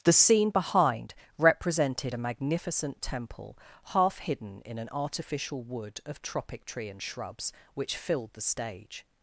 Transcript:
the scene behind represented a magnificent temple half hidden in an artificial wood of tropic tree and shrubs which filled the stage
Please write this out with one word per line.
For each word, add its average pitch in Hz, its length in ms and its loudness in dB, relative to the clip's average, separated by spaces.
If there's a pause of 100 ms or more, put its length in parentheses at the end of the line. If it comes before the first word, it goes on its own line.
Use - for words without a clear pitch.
the 170 100 8
scene 214 360 8
behind 135 640 2 (240)
represented 147 760 4
a 120 40 -6
magnificent 135 840 -4
temple 117 560 -8 (300)
half 190 320 2
hidden 107 460 -6
in 113 140 -8
an 113 140 -6
artificial 143 680 -6
wood 117 440 -10
of 147 160 -10
tropic - 440 -8
tree 110 240 -8
and 98 140 -12
shrubs - 480 -8 (240)
which - 220 -6
filled 131 360 -4
the 107 80 -14
stage 104 640 -8 (180)